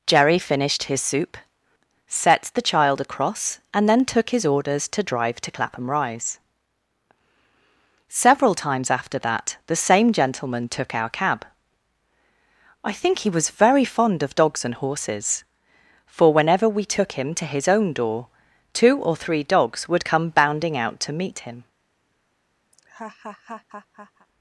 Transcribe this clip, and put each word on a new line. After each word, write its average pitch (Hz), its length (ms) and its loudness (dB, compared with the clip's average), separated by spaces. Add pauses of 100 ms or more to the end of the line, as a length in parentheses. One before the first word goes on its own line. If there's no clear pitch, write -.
Jerry 156 320 4
finished 139 440 -2
his 135 180 -4
soup, - 360 -4 (680)
set - 460 2
the 247 80 -2
child 143 380 2
across, - 600 -4 (140)
and 208 140 2
then 240 180 4
took - 240 0
his 240 160 -2
orders 143 440 0
to - 140 -4
drive 117 380 -2
to - 100 -10
Clapham 123 380 -6
Rise. 127 500 -4 (1700)
Several 247 460 4
times 131 360 -4
after - 280 -4
that - 380 -6 (100)
the 165 80 -2
same 208 360 4
gentleman 127 560 -2
took - 260 -6
our 113 160 -4
cab. 156 360 -4 (1400)
I 208 80 -4
think 359 280 -2
he 214 100 -2
was 165 220 0
very 254 340 4
fond 208 380 0
of 139 120 -6
dogs 156 300 2
and 120 100 -6
horses, 131 680 -6 (600)
for 160 280 4
whenever 160 340 4
we 208 160 -2
took - 300 -2
him 139 220 -6
to - 100 -8
his 139 220 -4
own 196 260 2
door 117 340 -4 (460)
two 262 280 4
or 165 140 0
three 151 280 -2
dogs 139 440 0
would 170 180 0
come 165 260 0
bounding 151 480 2
out 113 220 -4
to - 120 -6
meet 170 280 -8
him. 120 240 -16 (2750)